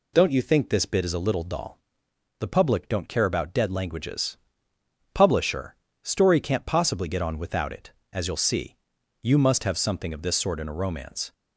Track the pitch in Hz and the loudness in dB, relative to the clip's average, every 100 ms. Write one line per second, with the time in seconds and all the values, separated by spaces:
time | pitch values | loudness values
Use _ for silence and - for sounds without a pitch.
0 | _ 160 180 135 - 156 - 101 - 101 | _ 4 4 2 4 2 4 0 0 -2
1 | 87 87 95 90 85 76 - - _ _ | -2 -2 -2 -2 -4 -8 -8 -16 _ _
2 | _ _ _ _ 107 180 165 98 _ 107 | _ _ _ _ 0 2 4 2 _ -4
3 | - 120 98 87 80 123 104 95 92 80 | -2 0 2 0 -2 -2 -2 -2 -4 -6
4 | - - - - _ _ _ _ _ _ | -8 -8 -8 -10 _ _ _ _ _ _
5 | _ - 196 104 - 67 - _ _ _ | _ 4 4 4 0 -6 -10 _ _ _
6 | - - 190 160 - 131 - 160 175 90 | -8 2 4 4 2 -4 0 0 0 -2
7 | 87 90 85 80 85 87 71 - - _ | -4 -2 -2 -4 -4 -4 -4 -8 -18 _
8 | _ 95 90 80 - 104 60 _ _ _ | _ -6 -4 -2 -2 -2 -6 _ _ _
9 | _ _ 113 143 131 131 101 87 - 92 | _ _ 2 4 4 2 -2 -2 -4 -4
10 | 85 76 87 - 98 78 78 78 95 78 | -6 -4 -4 -2 -4 -4 -6 -4 -4 -6
11 | - - - _ _ | -10 -12 -12 _ _